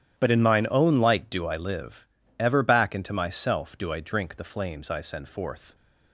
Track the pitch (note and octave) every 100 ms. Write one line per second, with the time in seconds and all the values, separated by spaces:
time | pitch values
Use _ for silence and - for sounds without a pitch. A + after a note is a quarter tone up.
0 | _ _ B2 A#2 A2+ G#2+ A2 C3 E3 C#3
1 | A2+ G#2 - F#2 E2 E2 F2+ F2 A#1+ -
2 | _ _ _ - A#2 C#3 A#2+ A#2+ G#2 G2
3 | F#2 G2+ F2 - - F2 C#2 - F2 D#2+
4 | D#2+ G#2+ F2 - F2+ G#2+ F#2 D2+ D2+ D#2
5 | - D#2 C#2 - E2+ - - _ _ _
6 | _